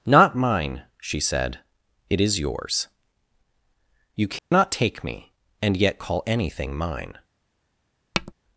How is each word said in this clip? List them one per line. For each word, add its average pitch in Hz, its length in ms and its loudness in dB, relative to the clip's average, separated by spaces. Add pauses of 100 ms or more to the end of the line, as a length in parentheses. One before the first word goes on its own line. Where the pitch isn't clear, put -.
"Not 147 300 6
mine," 90 460 0 (180)
she - 200 -6
said. 65 400 -2 (500)
"It 92 120 0
is 101 180 2
yours. - 480 -6 (1300)
You 104 140 0
cannot - 420 2
take - 320 -2
me 58 300 -10 (260)
and 101 160 2
yet 98 220 2
call - 260 -4
anything 76 520 -4
mine." 71 420 -6 (1400)